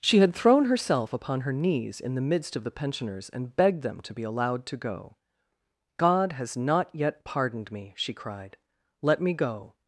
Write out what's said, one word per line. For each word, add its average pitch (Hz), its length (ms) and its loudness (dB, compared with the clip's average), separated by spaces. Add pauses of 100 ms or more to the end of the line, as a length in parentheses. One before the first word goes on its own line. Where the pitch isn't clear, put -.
She - 160 4
had 190 180 8
thrown 269 300 6
herself 170 480 0
upon 131 280 -4
her 131 120 -4
knees 131 480 -2
in 131 140 -4
the 127 60 -2
midst 151 340 -2
of 120 80 -4
the 117 80 -6
pensioners 117 580 -6
and 123 260 -8
begged 180 280 4
them 117 180 -6
to - 120 -14
be 113 100 -8
allowed 123 440 -2
to 143 100 -8
go." 107 380 -8 (800)
God 180 360 4
has 127 240 -8
not 147 360 0
yet 151 320 -4
pardoned 117 480 -4
me," 101 260 -10
she - 160 -6
cried." 98 440 -12 (440)
Let 151 200 2
me 180 120 0
go 113 420 -4 (120)